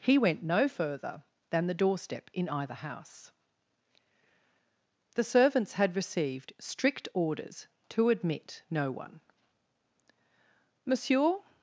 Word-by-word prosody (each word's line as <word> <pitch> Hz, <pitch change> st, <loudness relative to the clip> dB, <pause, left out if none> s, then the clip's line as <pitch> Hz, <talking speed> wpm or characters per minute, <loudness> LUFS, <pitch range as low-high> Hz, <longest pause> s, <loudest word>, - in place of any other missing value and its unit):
He 260 Hz, +3 st, +6 dB
went 190 Hz, -, +3 dB
no 175 Hz, -, +3 dB
further 150 Hz, -, -5 dB, 0.3 s
than 165 Hz, +1 st, +1 dB
the 180 Hz, -, -1 dB
doorstep 195 Hz, 0 st, -1 dB
in 180 Hz, -2 st, -2 dB
either 140 Hz, -3 st, -4 dB
house. -, -, -12 dB, 1.8 s
The 235 Hz, -, +2 dB
servants 255 Hz, -2 st, +5 dB
had 195 Hz, -2 st, +2 dB
received 150 Hz, -8 st, -3 dB
strict 265 Hz, +1 st, -1 dB
orders 165 Hz, -5 st, -3 dB, 0.2 s
to 225 Hz, +1 st, +3 dB
admit 175 Hz, -9 st, -1 dB
no 145 Hz, -4 st, -1 dB
one. -, -, -13 dB, 1.7 s
"Monsieur 270 Hz, +7 st, +3 dB
185 Hz, 110 wpm, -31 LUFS, 160-250 Hz, 1.8 s, He